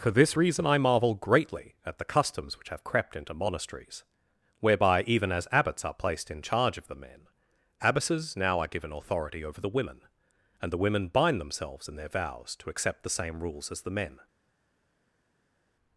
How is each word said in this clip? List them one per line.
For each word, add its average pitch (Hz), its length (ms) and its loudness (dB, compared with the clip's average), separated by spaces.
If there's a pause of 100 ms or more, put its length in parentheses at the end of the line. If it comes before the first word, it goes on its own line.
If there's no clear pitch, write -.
For 120 80 2
this 123 260 6
reason 170 320 2
I 143 120 6
marvel 120 360 4
greatly 101 600 0 (120)
at 82 120 -8
the - 80 -8
customs - 520 -2
which - 120 -16
have - 160 -10
crept - 320 -2
into 76 160 -10
monasteries, 85 720 -6 (560)
whereby, 98 420 6
even 104 260 2
as 87 220 0
abbots - 320 0
are 76 100 -6
placed - 380 -4
in 76 100 -10
charge 117 360 0
of - 100 -16
the 73 80 -12
men, 65 280 -20 (580)
abbesses 147 560 0
now 92 240 2
are 78 60 -2
given 78 260 -8
authority 78 500 -4
over 78 160 -8
the 101 80 -4
women, 98 320 -4 (600)
and 87 100 -4
the 87 60 -2
women 98 320 2
bind 139 320 2
themselves 73 480 -10
in 73 80 -12
their 76 100 -10
vows 69 520 -6
to - 100 -10
accept - 340 -6
the 92 60 -6
same 82 340 -4
rules 78 280 -8
as - 100 -10
the - 80 -8
men. 90 320 -6 (1800)